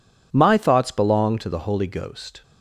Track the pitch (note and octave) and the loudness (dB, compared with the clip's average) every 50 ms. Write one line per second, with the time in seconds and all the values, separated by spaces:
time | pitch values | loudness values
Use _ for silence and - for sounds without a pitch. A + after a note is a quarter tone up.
0 | _ _ _ _ _ _ - C3+ D3+ F#3+ A3 G#3 - D#3 B2+ B2+ B2 - - - | _ _ _ _ _ _ 2 4 4 6 4 4 2 2 2 2 0 -2 -4 -2
1 | G#2 G#2 G#2+ G#2+ G#2+ G#2+ A2 G#2+ - F#2+ F2 E2 - G#2 G2+ G2 G2 F#2+ G2 E2 | 0 2 2 0 0 -2 -2 -4 -6 -8 -8 -6 -4 -4 -4 -4 -4 -6 -6 -10
2 | F2 - - - - - _ - _ _ _ _ | -10 -10 -14 -16 -18 -18 _ -20 _ _ _ _